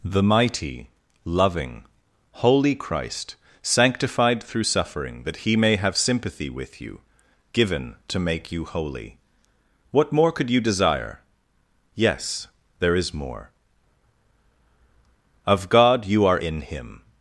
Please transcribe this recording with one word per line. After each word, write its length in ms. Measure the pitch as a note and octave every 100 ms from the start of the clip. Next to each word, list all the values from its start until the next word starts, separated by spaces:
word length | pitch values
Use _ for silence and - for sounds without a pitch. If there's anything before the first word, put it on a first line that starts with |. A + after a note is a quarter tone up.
The 200 | F#2+ G2
Mighty, 640 | G2+ A2 A#2+ - D2+ B1 A#1 _ _ _
Loving, 580 | E2 F2 F#2+ E2+ B1+ A1+ - _ _ _ _
Holy 420 | - B2 C#3 C#3+
Christ, 640 | C#3 - D#2 A#1+ - - - _ _
sanctified 800 | - - B2+ B2 B2+ - A#2+ A#2+
through 220 | - A2+
suffering 640 | G#2+ F#2+ D#2 D2+ C2 A#1+
that 140 | B1 D#2+
He 200 | A2 A2
may 180 | A2 G#2
have 220 | G2 -
sympathy 520 | - B2 F#2+ - C#2+
with 300 | B1+ C2 -
you, 220 | A1+ G1+ _ _ _ _ _
given 440 | A#2 G#2+ D#2 B1 - -
to 100 | F2+
make 320 | F2 E2 -
you 140 | E2+
holy. 540 | D#2+ F2 D2+ B1+ - - _ _ _ _ _ _ _
What 220 | C3 D3+
more 180 | D3+ E3
could 180 | E3 B2+
you 120 | B2
desire? 580 | A2+ F#2 F2+ C#2 A1+ - _ _ _ _ _ _ _ -
Yes, 520 | G#2+ D2+ - - - _ _ _
there 160 | F2 F2+
is 180 | E2+
more:' 380 | D2+ C2+ A1 - _ _ _ _ _ _ _ _ _ _ _ _ _ _ _ _ _ _ _ -
Of 220 | G2 F#2
God 380 | A#2 A#2+ B2+ G2
you 200 | G#2 G2
are 120 |
in 260 | F2+ E2 D#2
Him.' 400 | - C#2+ A#1 G#1 _ _